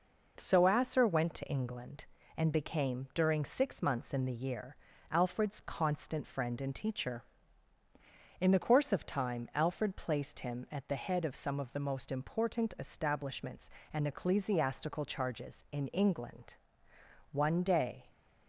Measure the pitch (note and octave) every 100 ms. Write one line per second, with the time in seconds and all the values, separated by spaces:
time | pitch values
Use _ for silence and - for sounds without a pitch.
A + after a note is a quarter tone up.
0 | _ _ _ - - F#3 F3+ G#3+ B3+ C4
1 | A#3 E3 E3 - - C#3 B2 B2 B2+ C#3
2 | - - - - D#3+ D3+ - D#3+ C#3 B2+
3 | C3+ - D#3+ D#3 C#3+ - C4+ - D#3 A#2+
4 | - C3+ C3 A#2 C3 A#2 C3+ - - -
5 | - D#3+ F3+ - G#3+ - - - D#3 D3
6 | - D#3 - - A#2+ A#2+ C3+ C3+ G#3+ -
7 | C3+ A#2+ - _ _ _ _ _ _ _
8 | - - - - F#3 F#3+ - B3+ - F#3+
9 | - D3 B2 A#2+ A#2+ D3 E3 - G#3+ -
10 | - D3 C#3+ - B2 A#2+ - C#3+ - C3+
11 | - F3+ D#3+ - - C#3 C3 C#3+ C#3+ C3+
12 | - C3 - - A3+ - A3+ - E3 -
13 | D3+ D3 C#3 - C3 B2+ - - - D#3
14 | D3 - F3+ G3+ G3 F#3 C3+ - D3 -
15 | C#3+ - B2+ A#2 C3 - - C#3+ C#3 -
16 | G3+ D#3+ A#2+ - - - _ _ _ -
17 | - - - C#3 D3+ E3+ F3+ E3+ B2 B2
18 | - _ _ _